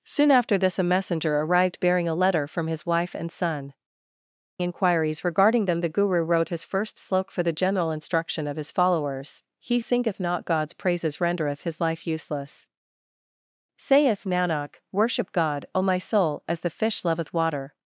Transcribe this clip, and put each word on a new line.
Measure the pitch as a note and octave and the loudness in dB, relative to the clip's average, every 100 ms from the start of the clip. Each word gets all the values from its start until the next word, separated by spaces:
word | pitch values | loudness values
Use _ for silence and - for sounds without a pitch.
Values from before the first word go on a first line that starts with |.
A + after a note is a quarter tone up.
Soon | - - D4 | -4 2 4
after | C4 A3+ G3 | 4 4 2
this | F#3 F#3+ | 2 2
a | |
messenger | F3+ F#3 - E3 D#3 D3+ | 2 0 0 -2 0 0
arrived | D#3 F3+ F#3 - | 2 2 2 2
bearing | F3+ F3+ E3+ | 2 2 0
a | |
letter | E3 F#3 F3+ D3 | 0 2 2 -2
from | - D#3+ | -4 -2
his | D#3+ | -2
wife | - E3+ F3 | 0 -2 -2
and | - E3 | -6 -8
son. | - F3 D3+ C#3 - _ _ _ _ _ _ _ - | -4 -4 -4 -8 -16 _ _ _ _ _ _ _ -6
Inquiries | F3 - F#3 E3+ D#3 D3+ | -4 0 2 2 0 -2
regarding | F3 E3 G3+ A3+ | -2 2 4 4
them, | F#3 E3+ | 0 0
the | E3+ | 0
Guru | F3+ G3+ F3 | 0 0 0
wrote | E3 E3 E3 | 2 0 0
his | E3+ | -4
first | - F#3+ G#3+ - | -4 -4 -4 -8
slok | - F#3+ F#3+ | -2 -2 -2
for | - | -2
the | E3+ | -2
general | E3 F#3 G3+ E3 | 0 0 0 -2
instruction | D#3 - E3 E3 - D3 | -4 -2 -2 -2 -4 -4
of | D3 | -4
his | D3 | -4
followers: | - F3+ E3+ C#3+ C3+ C#3 - _ _ | 0 2 2 0 -4 -8 -14 _ _
He | - A#3+ | -2 -2
singeth | - B3 A#3 - | 0 0 0 -2
not | F3 F3 | -2 -2
God's | - D#3+ D3+ | 0 -2 -2
praises | - F#3+ F3 D#3+ - | -4 -2 0 -2 0
rendereth | E3+ F3 D3+ C#3+ | -2 0 -2 -2
his | E3+ D#3+ | -6 -2
life | E3 E3 | -2 -2
useless; | - D#3+ - D3 C#3+ - - _ _ _ _ _ _ _ _ _ _ _ | -4 -4 -4 -6 -6 -16 -20 _ _ _ _ _ _ _ _ _ _ _
Saith | - C#4 D4 G3+ | 2 4 4 2
Nanak, | F#3+ F3+ F3 D#3 D3 - _ | 0 0 0 -2 -4 -12 _
worship | F#3+ A#3 - G#3+ | -2 0 0 -2
God, | F3+ D#3+ D3 - | 0 0 -2 -2
O | F#3+ | -2
my | F#3+ F#3 | 0 0
soul, | - G#3+ E3 D3 - | 0 2 2 0 -4
as | E3+ | -4
the | E3+ | -4
fish | - A3 - | -2 -2 0
loveth | F3 E3 D#3+ | -2 -2 -2
water. | E3+ E3 D3 C3+ _ _ | -2 -2 -2 -8 _ _